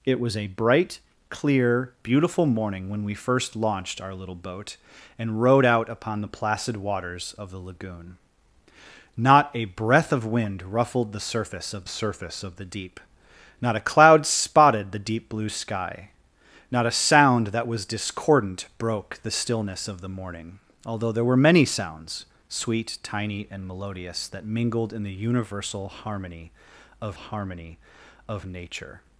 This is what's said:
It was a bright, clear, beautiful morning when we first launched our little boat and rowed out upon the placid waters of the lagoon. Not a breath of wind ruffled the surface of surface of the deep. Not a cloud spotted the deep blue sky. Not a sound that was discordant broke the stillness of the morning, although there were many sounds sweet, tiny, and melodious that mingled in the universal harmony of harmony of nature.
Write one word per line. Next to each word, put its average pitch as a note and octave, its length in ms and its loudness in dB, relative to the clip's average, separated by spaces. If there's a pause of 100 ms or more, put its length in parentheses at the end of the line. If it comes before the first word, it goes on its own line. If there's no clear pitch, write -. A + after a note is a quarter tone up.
It C3 160 2
was A#2 160 -2
a G#2 120 -4
bright, A#2+ 520 2 (300)
clear, B2+ 600 2 (100)
beautiful D#3 460 2
morning G2+ 420 0
when G#2 140 -4
we G2+ 100 -4
first B2 420 -2
launched G#2+ 460 -2
our F#2+ 140 -10
little F#2 200 -12
boat F#2 420 -12 (420)
and A2+ 240 -4
rowed C3 220 8
out A#2 240 4
upon A2 320 -8
the G#2 60 -6
placid G#2+ 500 -4
waters F#2 600 -8
of G2+ 140 -14
the F#2+ 80 -12
lagoon. F2+ 560 -14 (1000)
Not C#3 380 6
a A#2 120 -2
breath A2+ 460 2
of A#2+ 140 0
wind G#2+ 400 -2
ruffled A2 480 -2
the G#2 60 -10
surface G#2 520 -6
of G2 140 -12
surface F#2+ 540 -8
of F2+ 140 -12
the G2 100 -14
deep. F#2 360 -12 (600)
Not A#2+ 140 2
a A2 60 0
cloud D#3 440 8
spotted A2 680 4
the G#2+ 60 -6
deep G#2+ 280 -4
blue G#2+ 220 -6
sky. F#2+ 640 -8 (600)
Not A#2+ 140 2
a A#2 60 2
sound C3 560 6
that A#2 200 -4
was A#2 180 -6
discordant G#2+ 840 0 (120)
broke A2+ 460 -4
the A2 80 -6
stillness G#2+ 560 -4
of F#2+ 140 -10
the F#2+ 60 -12
morning, F#2 520 -12 (260)
although A2+ 260 -2
there A#2 120 0
were B2+ 140 4
many D3+ 280 8
sounds D#2+ 600 -8 (220)
sweet, - 540 -4
tiny, G#2 480 -6
and F#2+ 160 -12
melodious F#2 600 -10
that F#2+ 180 -14
mingled A2+ 480 -2
in A2 80 -8
the G2+ 100 -8
universal G#2 760 -4
harmony F2+ 640 -10 (500)
of G#2 180 -10
harmony F2+ 640 -10 (500)
of G2 180 -8
nature. F2 600 -14 (140)